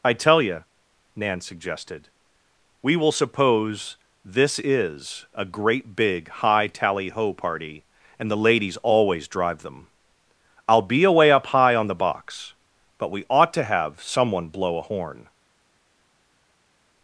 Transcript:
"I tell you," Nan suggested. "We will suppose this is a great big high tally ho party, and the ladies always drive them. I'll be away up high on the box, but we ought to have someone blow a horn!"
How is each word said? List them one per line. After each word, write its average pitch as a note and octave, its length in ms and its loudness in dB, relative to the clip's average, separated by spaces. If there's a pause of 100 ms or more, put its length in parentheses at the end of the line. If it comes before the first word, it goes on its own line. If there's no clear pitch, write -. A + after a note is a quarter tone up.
"I B2 100 2
tell D#3 280 4
you," F2 220 -4 (520)
Nan G2 260 -4
suggested. E2 680 -12 (720)
"We C#3+ 140 0
will D#3 160 2
suppose A2+ 880 0 (280)
this B2+ 320 0
is F2+ 760 -4
a G2+ 100 -6
great G#2+ 500 -2
big F#2 320 -2
high G#2+ 380 0
tally G2 440 -2
ho G#2+ 260 -4
party, D#2+ 500 -8 (320)
and A2 140 -6
the G#2 120 -2
ladies G#2+ 340 2
always G#2 500 0
drive F2 360 -4
them. C#2+ 280 -18 (800)
I'll A2 180 4
be C3 160 2
away E3 300 6
up C3+ 140 4
high B2+ 280 4
on A2 120 0
the F#2 120 -6
box, - 560 -6 (420)
but F2+ 140 -6
we G2+ 180 -8
ought D#3+ 260 4
to D3+ 100 -2
have E2 360 -4
someone G2+ 460 -2
blow F2 300 -4
a D#2+ 60 -6
horn!" D2+ 460 -10 (1800)